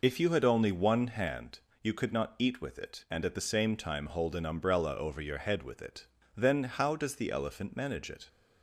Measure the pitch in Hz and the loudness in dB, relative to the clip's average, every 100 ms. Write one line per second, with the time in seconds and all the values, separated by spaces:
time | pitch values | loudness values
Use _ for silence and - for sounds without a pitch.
0 | 127 123 170 165 123 117 110 87 104 117 | 4 4 4 6 6 6 4 4 4 4
1 | 120 117 85 64 60 - _ _ 110 107 | 2 -2 -4 -4 -10 -18 _ _ -4 -2
2 | 117 113 110 - 123 123 67 - - - | -2 0 -2 0 -2 -2 -10 -10 -12 -14
3 | - 85 87 - - 110 110 110 85 73 | -6 -2 -2 -2 -2 2 2 -2 -4 -4
4 | 73 82 82 87 80 82 92 90 78 60 | -4 -2 -2 -2 -4 -2 2 2 2 -2
5 | 78 73 73 71 - 98 64 57 - - | -4 -6 -6 -6 -2 -4 -4 -12 -12 -14
6 | - _ _ - 127 143 127 - 139 151 | -20 _ _ 0 2 2 -2 -2 -2 0
7 | 147 - 110 71 71 - 98 - 139 92 | -4 -4 -4 -2 -4 -6 -8 -6 -6 -6
8 | - - - _ _ _ | -8 -14 -18 _ _ _